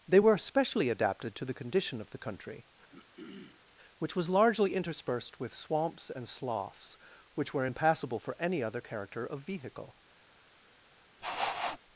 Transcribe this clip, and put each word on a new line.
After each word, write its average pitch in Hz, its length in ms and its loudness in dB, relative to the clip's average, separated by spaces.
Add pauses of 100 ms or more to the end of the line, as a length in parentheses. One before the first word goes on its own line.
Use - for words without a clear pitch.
They 185 120 10
were 214 160 10
especially 202 560 2
adapted 107 460 0
to 131 100 -6
the 127 80 -4
condition 123 460 -2
of 101 100 -12
the - 80 -12
country, - 480 -10 (1300)
which - 180 -4
was 170 120 0
largely 202 460 4
interspersed 156 680 -4
with 123 140 -6
swamps - 560 -2
and 123 180 -8
sloughs, - 680 -6 (380)
which - 200 -2
were 131 120 2
impassable 131 560 2
for - 200 -8
any 175 220 0
other 110 180 -2
character 113 460 -6
of 143 160 -8
vehicle. 139 540 -10 (2000)